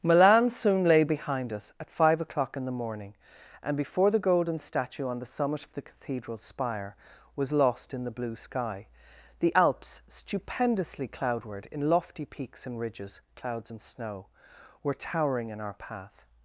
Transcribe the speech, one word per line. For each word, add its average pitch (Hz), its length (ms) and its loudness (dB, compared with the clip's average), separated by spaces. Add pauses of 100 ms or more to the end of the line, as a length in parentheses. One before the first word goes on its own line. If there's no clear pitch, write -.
Milan 196 460 8
soon 196 340 2
lay 160 200 8
behind 139 500 -2
us, - 260 -10
at - 80 -10
five 160 340 4
o'clock 147 360 -2
in 135 80 -4
the 127 80 -4
morning; 110 440 -6 (460)
and 143 140 -2
before 180 340 2
the 208 160 0
golden 170 320 2
statue 135 480 -4
on 123 120 -4
the 120 80 -8
summit 147 360 -4
of - 120 -20
the 139 80 -8
cathedral 117 560 -8
spire 107 580 -6 (400)
was 139 160 -2
lost 139 400 2
in 127 140 -6
the 120 120 -8
blue 120 160 -4
sky, 110 540 -6 (520)
the - 160 2
Alps, - 520 2
stupendously - 1000 -2
cloudward 113 640 -4
in 147 180 -2
lofty 165 360 0
peaks - 420 -12
and 120 120 -8
ridges, 107 420 -8 (140)
clouds 117 360 -8
and 113 100 -12
snow, 104 460 -8 (580)
were 143 100 0
towering 135 540 -2
in 107 140 -8
our 104 120 -6
path. - 520 -14 (180)